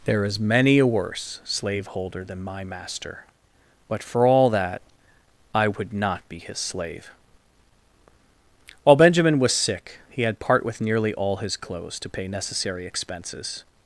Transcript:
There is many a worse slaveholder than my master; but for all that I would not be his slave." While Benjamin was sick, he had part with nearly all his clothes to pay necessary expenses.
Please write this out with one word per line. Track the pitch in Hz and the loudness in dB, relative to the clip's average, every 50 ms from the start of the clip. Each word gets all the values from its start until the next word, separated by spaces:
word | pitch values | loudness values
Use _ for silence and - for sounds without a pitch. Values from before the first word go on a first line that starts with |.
| - | 0
There | 113 113 104 101 | 0 0 0 0
is | 101 101 107 | -2 -2 -2
many | 110 107 113 123 131 135 139 139 | 0 2 4 4 6 6 6 6
a | 135 | 6
worse | 127 117 101 90 - - - - - - - - | 4 2 0 -2 -2 -8 -12 -12 -12 -14 -16 -8
slaveholder | - - - - 101 101 101 98 - - 95 92 92 - 95 92 | -8 -6 -4 -4 -2 -4 -4 -6 -6 -8 -8 -8 -6 -8 -10 -10
than | 101 95 92 | -10 -10 -10
my | 95 95 95 98 98 | -10 -10 -10 -10 -10
master; | 92 92 90 87 - - - - 80 - - - _ _ _ _ _ _ _ _ _ _ _ _ | -10 -12 -12 -12 -12 -12 -10 -10 -12 -14 -14 -18 _ _ _ _ _ _ _ _ _ _ _ _
but | _ 110 107 | _ -8 -8
for | - - - 120 120 | -6 -4 2 4 6
all | 127 131 131 131 123 | 6 8 6 6 4
that | 107 101 92 90 92 - - _ _ _ _ _ _ _ _ _ _ _ _ _ - | 4 2 0 -2 -4 -8 -12 _ _ _ _ _ _ _ _ _ _ _ _ _ 0
I | 110 107 | 0 0
would | 107 101 - 104 - 104 | 0 0 -4 -8 -6 -4
not | 101 104 98 90 87 _ | -2 -2 -2 -2 -4 _
be | _ 87 85 | _ -16 -16
his | - - - - | -14 -12 -10 -8
slave." | - - - 92 85 82 80 87 - - - _ _ _ _ _ _ _ _ _ _ _ _ _ _ _ _ _ _ _ _ _ _ _ _ _ _ _ _ _ _ - - _ _ | -8 -8 -6 -8 -8 -8 -10 -14 -16 -20 -20 _ _ _ _ _ _ _ _ _ _ _ _ _ _ _ _ _ _ _ _ _ _ _ _ _ _ _ _ _ _ -20 -20 _ _
While | 143 143 | 6 10
Benjamin | 139 165 175 175 175 165 160 156 139 | 10 10 8 8 6 4 4 4 4
was | 127 120 - | 2 2 2
sick, | - - - 98 87 _ - - - - | 0 -2 -2 -4 -6 _ -18 -20 -20 -20
he | _ - - 117 | _ -6 -2 -2
had | 113 104 _ | -2 -2 _
part | - - 127 127 - | 0 2 2 2 2
with | 117 117 - | -4 -6 -4
nearly | 113 110 113 113 110 110 - | -2 0 0 0 0 0 -2
all | - 98 98 98 | -2 -2 -4 -2
his | - - 98 - | -4 -4 -6 -6
clothes | - - - 92 85 87 82 - - | -8 -8 -10 -10 -10 -10 -10 -12 -12
to | - 87 | -12 -10
pay | - - 95 | -10 -8 -8
necessary | 95 98 98 - - - - - 98 92 90 90 | -6 -6 -6 -8 -6 -6 -6 -4 -4 -6 -6 -10
expenses. | 87 - - - - 90 87 - - - 78 - - - - - _ _ _ _ | -8 -8 -8 -8 -8 -10 -10 -10 -12 -12 -10 -10 -10 -12 -12 -16 _ _ _ _